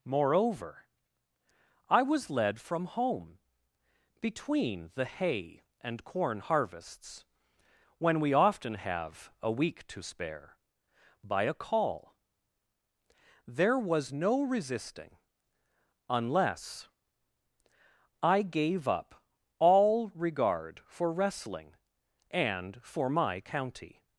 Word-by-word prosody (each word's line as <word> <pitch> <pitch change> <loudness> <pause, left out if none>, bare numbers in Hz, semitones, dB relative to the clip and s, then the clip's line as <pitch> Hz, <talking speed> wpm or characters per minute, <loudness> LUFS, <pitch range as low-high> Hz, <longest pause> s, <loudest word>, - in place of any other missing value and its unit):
Moreover, 145 - +1 1.0
I - - +7
was 275 - 0
led 110 -5 +1
from 170 +7 -4
home, 180 - -3 0.8
between 225 - -2
the 130 - -1
hay 125 - -3 0.2
and 115 -1 -8
corn 165 - -2
harvests 95 - -3 0.7
(when 165 -2 +3
we 145 -2 +2
often 140 - +4
have 85 -4 -7
a 110 - 0
week 150 +7 -1
to - - -12
spare), 75 -2 -10 0.7
by - - 0
a - - +1
call - - -2 1.3
there 185 - +3
was 160 - 0
no 200 - +2
resisting; 205 - -5 0.9
unless 120 -1 0 1.3
I 185 +6 +5
gave 165 -3 -1
up - - -3 0.3
all 205 +6 +7
regard 145 - -1
for 170 -1 -2
wrestling, 110 - -4 0.5
and 95 +5 -1
for 130 - -3
my 140 - +1
county. 135 -2 -7
150 Hz, 95 wpm, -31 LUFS, -, 1.3 s, I